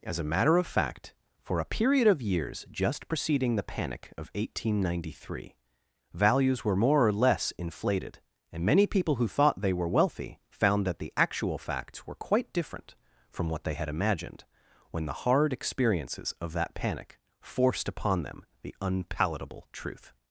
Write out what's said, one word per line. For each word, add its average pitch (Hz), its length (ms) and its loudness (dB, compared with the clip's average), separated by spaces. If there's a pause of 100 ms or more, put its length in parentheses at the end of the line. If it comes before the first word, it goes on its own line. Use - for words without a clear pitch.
As 82 140 -4
a 82 60 -2
matter 101 340 2
of 180 80 2
fact, - 480 -4 (300)
for 90 160 -2
a 80 60 -2
period 254 420 2
of 160 160 4
years 90 480 -2
just 101 360 -2
preceding 131 480 0
the 104 140 -2
panic - 480 -6
of 78 160 -10
eighteen 104 480 -2
ninety 85 380 -2
three, - 380 -10 (540)
values 127 540 2
were 101 100 4
more 131 300 4
or 104 80 4
less 110 460 2
inflated, 87 580 -2 (340)
and 82 140 -2
many 180 220 6
people 170 300 2
who 117 100 2
thought 143 340 2
they 98 120 2
were 87 260 0
wealthy 73 400 -2 (100)
found 101 380 2
that 87 100 -2
the - 180 -8
actual 92 440 0
facts - 480 -8
were - 200 -12
quite - 240 0
different - 440 -6 (340)
from - 180 -2
what 80 160 -2
they 78 120 -2
had 76 140 -4
imagined 85 540 -2 (460)
when 80 160 -4
the - 160 -6
hard 139 320 2
experiences - 880 -2
of 82 120 -6
that 85 200 -2
panic 80 460 -6 (200)
forced - 480 0
upon 95 360 0
them 50 200 -10 (200)
the 85 180 -8
unpalatable 92 920 -4
truth. - 420 -12 (180)